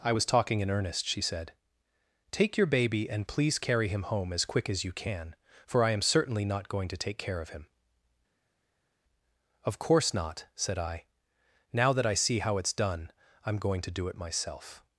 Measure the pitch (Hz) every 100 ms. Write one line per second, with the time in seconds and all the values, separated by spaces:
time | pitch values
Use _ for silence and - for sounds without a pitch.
0 | 120 113 - 123 110 107 98 101 95 -
1 | - - - 85 82 _ _ _ _ _
2 | _ _ _ - 214 - 185 135 120 110
3 | 113 107 101 - 147 - - 117 107 104
4 | 87 107 90 87 - - - 98 92 -
5 | 113 92 82 - _ - - 127 113 104
6 | - 160 139 107 101 101 98 101 92 92
7 | - 107 - 87 80 78 76 _ _ _
8 | _ _ _ _ _ _ _ _ _ _
9 | _ _ _ _ _ _ - - - 160
10 | - 98 80 - - - - 90 85 85
11 | _ _ _ _ _ _ _ 117 127 131
12 | 113 98 - 117 110 101 87 - 104 87
13 | 80 _ _ _ - 104 98 92 92 90
14 | 90 - 85 - - 69 - - _